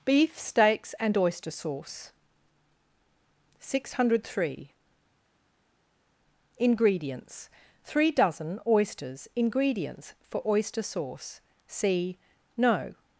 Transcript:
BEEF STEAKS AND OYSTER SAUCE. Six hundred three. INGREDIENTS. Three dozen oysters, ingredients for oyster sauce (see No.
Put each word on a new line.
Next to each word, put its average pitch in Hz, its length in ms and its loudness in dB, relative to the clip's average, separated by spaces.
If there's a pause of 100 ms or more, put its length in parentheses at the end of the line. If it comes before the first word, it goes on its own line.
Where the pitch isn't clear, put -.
BEEF 285 320 4
STEAKS - 640 2
AND 214 160 0
OYSTER 175 360 0
SAUCE. - 600 -10 (1500)
Six - 340 -4
hundred 233 300 2
three. 143 480 -4 (1900)
INGREDIENTS. 202 920 0 (380)
Three 302 260 2
dozen 180 560 0
oysters, 190 680 0
ingredients 233 800 -2 (160)
for - 160 -4
oyster 214 360 0
sauce - 580 -8 (280)
(see 185 500 -2 (400)
No. 220 380 0 (240)